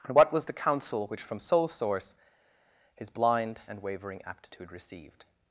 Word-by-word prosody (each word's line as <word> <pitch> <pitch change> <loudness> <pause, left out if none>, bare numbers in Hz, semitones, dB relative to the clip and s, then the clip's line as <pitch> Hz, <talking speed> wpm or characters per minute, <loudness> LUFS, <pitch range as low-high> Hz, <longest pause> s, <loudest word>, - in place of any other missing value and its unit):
And 130 - 0
what 155 +1 +10
was 160 -1 0
the - - -7
counsel 135 -7 -1
which, 110 - -9
from 110 -3 -9
sole 165 +10 +3
source, 105 - -3 0.8
his 110 - -13
blind 115 0 +1
and 100 0 -12
wavering 95 -1 -8
aptitude 90 0 -14
received? 90 -1 -14
110 Hz, 165 wpm, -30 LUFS, 95-135 Hz, 0.8 s, what